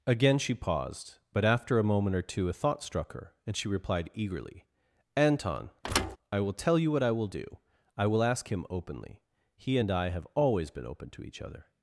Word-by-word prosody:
Again 135 Hz, +3 st, +6 dB
she 135 Hz, -2 st, 0 dB
paused, -, -, -5 dB
but 100 Hz, -, +2 dB
after 120 Hz, +2 st, +4 dB
a 110 Hz, -, +5 dB
moment 100 Hz, -2 st, +2 dB
or 90 Hz, -, 0 dB
two 90 Hz, 0 st, -2 dB
a -, -, -2 dB
thought 145 Hz, +7 st, 0 dB
struck -, -, -5 dB
her, -, -, -14 dB
and 110 Hz, -, -5 dB
she 105 Hz, -, -2 dB
replied 95 Hz, -4 st, -2 dB
eagerly, 105 Hz, -5 st, -7 dB, 0.5 s
"Anton, 145 Hz, 0 st, +2 dB, 0.6 s
I 100 Hz, -, 0 dB
will 100 Hz, 0 st, 0 dB
tell 165 Hz, -, +3 dB
you 160 Hz, -2 st, +2 dB
what 145 Hz, -3 st, +3 dB
I 120 Hz, -, +4 dB
will 115 Hz, -1 st, 0 dB
do. 95 Hz, -, -10 dB, 0.4 s
I 100 Hz, -, +1 dB
will 110 Hz, +2 st, +3 dB
ask 120 Hz, 0 st, +1 dB
him 90 Hz, -5 st, -3 dB
openly. 90 Hz, -2 st, -9 dB, 0.3 s
He 130 Hz, -1 st, 0 dB
and 110 Hz, -5 st, +2 dB
I 90 Hz, -1 st, +1 dB
have 90 Hz, -2 st, -7 dB
always 120 Hz, -, +2 dB
been -, -, -11 dB
open -, -, -13 dB
to -, -, -14 dB
each -, -, -13 dB
other." -, -, -14 dB
110 Hz, 210 wpm, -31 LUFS, 95-125 Hz, 0.6 s, Again